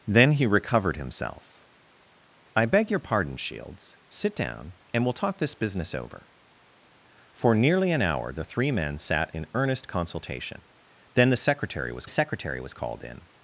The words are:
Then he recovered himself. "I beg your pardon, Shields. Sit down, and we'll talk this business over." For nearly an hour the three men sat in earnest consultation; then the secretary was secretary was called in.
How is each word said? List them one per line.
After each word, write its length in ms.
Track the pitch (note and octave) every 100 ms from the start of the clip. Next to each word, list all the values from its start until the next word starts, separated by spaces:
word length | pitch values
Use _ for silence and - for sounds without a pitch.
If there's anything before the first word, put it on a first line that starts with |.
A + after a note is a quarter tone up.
| -
Then 260 | G#2 C3+
he 120 | D3
recovered 520 | B2 G2+ - A#2 F#2+ D2
himself. 640 | C2 - A1+ - - - - _ _ _ _ _ _ _ _
"I 100 | A2
beg 240 | A#2 G3 A3
your 100 | G3
pardon, 380 | - A2 D2+ C2
Shields. 600 | - A1 - F#2 - - _
Sit 280 | - G#3
down, 380 | - C#2 A1 C#2+ - _
and 100 | A#2+
we'll 100 | B2
talk 240 | - G3 -
this 180 | D3+
business 380 | - A2 F#2 E2
over." 340 | C2 A#1 - - _ _ _ _ _ _ _ _ - -
For 220 | - A#2+
nearly 360 | A2 C3 F#3 F#3+
an 100 | D#3
hour 320 | F2+ C#2 A#1
the 100 | C2
three 280 | D2+ - C#3
men 260 | A#2 D2 D2
sat 360 | - D#2 D#2+
in 140 | D#2+ D#2
earnest 340 | A#2+ C3+ B2+ -
consultation; 760 | F2+ E2 - - C2 - - _ _ _ _ _
then 160 | - B2+
the 80 | B2
secretary 540 | - C#3+ - - B1
was 140 | B1 -
secretary 500 | - D3+ - - B1+
was 140 | C2
called 320 | - A#1+ A1
in. 220 | A#1+ A#1+ - _